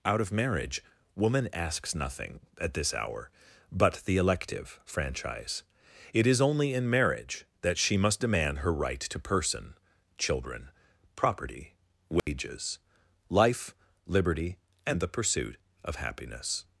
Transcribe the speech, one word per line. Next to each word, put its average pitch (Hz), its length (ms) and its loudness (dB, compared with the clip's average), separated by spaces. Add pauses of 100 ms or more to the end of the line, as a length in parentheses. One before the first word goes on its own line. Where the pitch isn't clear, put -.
Out 104 180 4
of 95 100 -2
marriage, 101 520 -2 (320)
woman 117 380 2
asks 82 400 -4
nothing, - 460 -6 (200)
at 78 140 -2
this 76 200 0
hour, 57 360 -6 (420)
but 92 340 4
the 92 120 4
elective - 680 0
franchise. 62 800 -6 (500)
It 113 140 4
is 123 160 6
only 143 320 4
in 127 160 0
marriage 98 560 0 (160)
that 87 160 2
she - 200 2
must 104 220 4
demand 78 400 2
her 82 140 2
right 65 260 -2
to - 200 -8
person, - 560 -2 (420)
children, 64 520 -4 (460)
property, - 600 -4 (340)
wages, 69 680 -4 (500)
life, 113 460 2 (320)
liberty, 87 500 0 (300)
and 90 120 -2
the 92 80 0
pursuit 60 500 -2 (260)
of - 140 -6
happiness. 57 680 -8 (160)